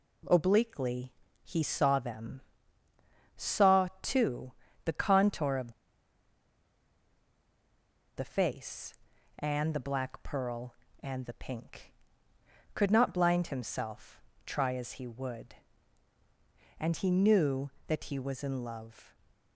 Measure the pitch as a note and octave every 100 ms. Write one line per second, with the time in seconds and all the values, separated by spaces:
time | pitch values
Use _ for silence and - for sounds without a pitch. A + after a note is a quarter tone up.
0 | _ _ - F3 F3+ G3+ A#3 - B2+ B2
1 | B2+ _ - _ - E3 D3+ - C#3+ C3+
2 | B2 A2+ A2+ C3 - _ _ _ _ _
3 | _ _ _ - - - G3 F#3+ F#3 -
4 | - C4+ F#3+ B2 B2+ - _ _ - -
5 | - F#3+ G3+ - C#3+ C3+ A#2+ - _ _
6 | _ _ _ _ _ _ _ _ _ _
7 | _ _ _ _ _ _ _ _ _ _
8 | _ - C#3 - E3+ C3 - - - -
9 | - _ _ - D3+ D3 D#3 C#3+ B2+ C#3
10 | C3 - - C#3 B2 A#2+ B2 _ _ -
11 | C#3+ C3 A#2+ - - A#2+ - - - _
12 | _ _ _ _ _ - _ - G3 G#3+
13 | B3 F3+ F3 F3 F3 C3 A#2+ - A2+ G#2+
14 | - - - _ - - C3 B2+ A#2+ -
15 | B2+ A#2 C3 A#2 A#2+ - _ _ _ _
16 | _ _ _ _ _ _ - - E3 E3+
17 | F#3 F3+ G3+ G#3 D3 C3+ C#3 - - D#3
18 | - C#3 C3 C3 C#3 C3 A#2+ A2+ A2+ -
19 | - _ _ _ _